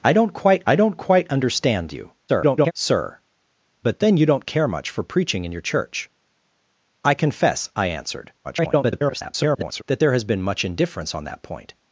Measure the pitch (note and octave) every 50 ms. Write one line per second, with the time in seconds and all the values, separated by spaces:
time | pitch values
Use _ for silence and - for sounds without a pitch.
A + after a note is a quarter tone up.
0 | - B2 D#3+ G#3+ A#3 G#3 - - - G3 G3 F#3 - - C3+ F3 G#3+ A3 F3+ -
1 | - - F#3 F#3 F3 - C#3 C3+ C3 A#2+ - - - C3+ A2 F#2 E2 D#2 D2 B1
2 | G1+ - _ _ _ _ B2+ F#2 - C#3+ C3 D3+ C#3+ D3+ - - - - B2 F#2
3 | B1 G1+ - _ _ _ _ _ _ _ _ _ _ _ _ _ - A#2 - _
4 | G#3 A3 G3+ D#3 D3+ D3+ C#3+ B2+ - - - D3+ D#3 B2 F2 D2 - - - -
5 | F#2+ - - F3+ F#3 - - F#2+ F2 E2+ E2+ E2+ - - - C#3+ - - - -
6 | - _ _ _ _ _ _ _ _ _ _ _ _ _ _ _ _ _ _ _
7 | - C#3+ C#3+ - E3 D3+ - - - C3+ - - - - _ - G2 F2+ E2 C#2+
8 | - - - - - - _ _ _ - - - E3 D3+ - D3 B2+ A#2 - -
9 | C#3+ C#3+ - - - - - - C#3+ D3+ C#3+ - - - - - - - C3 -
10 | D#3 D3 B2+ B2 G#2+ G#2+ A2 F#2+ F#2 G2 G2 - - F#2+ F2 - F3 E3+ - F#2+
11 | E2 - - D#2+ D2 C#2+ C#2 - - - E2+ A#1+ - - _ _ _ _